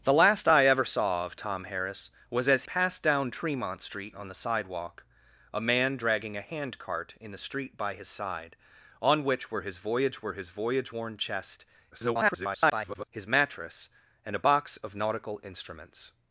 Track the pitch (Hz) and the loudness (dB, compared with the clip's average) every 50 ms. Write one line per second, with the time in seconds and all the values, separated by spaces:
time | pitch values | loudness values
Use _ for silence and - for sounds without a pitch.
0 | _ 131 139 151 175 196 214 - - 160 160 147 135 135 135 131 127 - - 127 | _ 4 6 8 8 6 6 4 4 6 6 8 8 8 6 6 4 0 0 0
1 | 110 98 90 87 87 87 - - - 107 98 92 92 95 98 92 92 95 98 - | 2 2 2 0 -2 -4 -8 -8 -6 -6 -4 -6 -6 -6 -4 -4 -4 -4 -4 -8
2 | - - _ _ - _ 120 120 127 131 135 127 - - - 180 180 185 - - | -12 -14 _ _ -12 _ -2 2 4 4 4 4 2 -2 0 0 0 0 0 0
3 | - 156 147 139 139 123 - - - 160 143 127 110 92 95 90 - - - 101 | 2 2 2 2 0 -2 -4 -4 -4 -2 -2 -2 -2 -4 -4 -8 -10 -10 -8 -8
4 | 98 107 - 98 101 95 95 - - 120 113 110 101 95 92 85 85 85 - - | -10 -10 -10 -10 -10 -10 -10 -6 -2 0 0 0 0 -2 -4 -4 -4 -6 -10 -16
5 | - _ _ _ _ _ _ _ _ _ - 107 113 117 123 123 127 135 139 123 | -20 _ _ _ _ _ _ _ _ _ -4 -2 0 2 2 4 2 2 0 0
6 | 117 113 110 107 107 107 104 101 101 - 165 151 143 131 - _ - - 87 82 | 0 0 0 0 0 -6 -8 -8 -8 -8 -6 -6 -6 -6 -8 _ -6 -4 -4 -4
7 | 85 - - _ 113 107 98 92 - - - 139 135 - _ - 104 101 95 92 | -4 -8 -14 _ -14 -14 -12 -12 -12 -8 -6 -8 -8 -8 _ -4 -4 -4 -4 -6
8 | 98 - - - 104 95 87 82 82 82 - _ _ - - - - - - _ | -10 -10 -6 -4 -4 -4 -4 -6 -8 -12 -18 _ _ -20 -20 -20 -20 -20 -12 _
9 | - 131 151 156 143 135 131 123 - - 113 101 87 101 90 92 - 107 117 123 | 4 4 4 6 4 2 0 0 -2 -4 -4 -4 -2 -4 -8 -4 -2 0 2 2
10 | 135 131 - - - 104 87 98 92 90 - 104 107 117 131 131 120 - 117 113 | 2 2 0 -2 -6 -6 -6 -6 -10 -8 -6 -4 -2 0 0 0 -2 -2 -6 -6
11 | 113 113 110 104 - - 107 95 - - - - - _ _ _ _ _ - - | -6 -6 -6 -6 -6 -4 -4 -4 -6 -8 -16 -18 -20 _ _ _ _ _ -14 -2
12 | 113 120 - - 220 208 - - - 196 196 - - 151 139 110 107 95 101 - | -2 0 2 4 2 2 2 0 -4 -4 0 4 4 4 4 2 -4 -6 -8 -10
13 | 104 _ - 110 95 101 123 139 143 - - - 82 82 - - - - _ _ | -10 _ -8 -10 -4 2 2 2 2 2 -2 -12 -12 -12 -12 -14 -16 -18 _ _
14 | _ _ _ _ _ 110 101 95 - 139 143 143 - - - - - 104 101 101 | _ _ _ _ _ -6 -6 2 4 4 4 4 2 -4 -10 -8 -10 -8 -4 -2
15 | 107 107 107 110 - 110 104 104 - 101 92 - - - 82 78 80 - _ - | 0 0 0 -2 -4 -8 -10 -8 -10 -12 -12 -12 -12 -14 -14 -16 -18 -18 _ -16
16 | - - _ _ _ _ | -16 -16 _ _ _ _